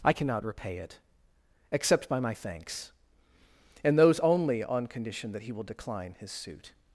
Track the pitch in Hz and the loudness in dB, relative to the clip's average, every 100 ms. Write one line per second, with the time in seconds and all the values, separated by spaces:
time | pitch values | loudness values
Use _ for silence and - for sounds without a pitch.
0 | 139 160 143 113 107 - 101 90 82 - | 4 2 0 -2 -4 -8 -10 -8 -12 -16
1 | _ _ _ _ _ _ _ 147 - 165 | _ _ _ _ _ _ _ -2 4 2
2 | - 131 123 107 104 82 - - - _ | 4 -2 -2 -4 -8 -10 -10 -12 -12 _
3 | _ _ _ _ _ _ _ - 151 151 | _ _ _ _ _ _ _ -2 2 8
4 | 165 156 165 175 160 117 107 123 120 127 | 8 8 4 4 2 0 0 -2 -4 -8
5 | 113 - 113 104 113 110 107 107 - 104 | -8 -8 -8 -8 -8 -10 -10 -10 -8 -8
6 | 90 90 98 - - 78 - _ _ | -8 -12 -12 -12 -12 -14 -18 _ _